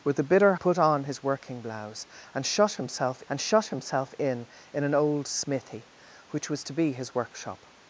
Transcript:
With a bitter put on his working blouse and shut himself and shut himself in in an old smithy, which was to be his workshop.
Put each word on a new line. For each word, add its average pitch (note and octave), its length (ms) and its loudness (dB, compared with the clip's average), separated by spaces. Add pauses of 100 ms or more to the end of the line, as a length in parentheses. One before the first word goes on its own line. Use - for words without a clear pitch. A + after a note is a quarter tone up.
With C#3+ 140 2
a D#3 60 2
bitter F#3+ 320 6
put F3+ 240 2
on D3+ 260 4
his C#3 220 -8
working C3+ 360 -4
blouse A2 460 -10 (280)
and C3+ 120 -4
shut G#3 280 4
himself B2+ 540 -4
and C#3 120 -2
shut G#3+ 260 2
himself C3+ 500 -4
in B2 300 -2 (240)
in C#3+ 120 -2
an C#3+ 100 0
old D3 340 2
smithy, - 640 -6 (400)
which - 180 -4
was D3 160 -6
to C#3 100 -10
be D#3 200 0
his B2 200 -10
workshop. - 520 -6 (240)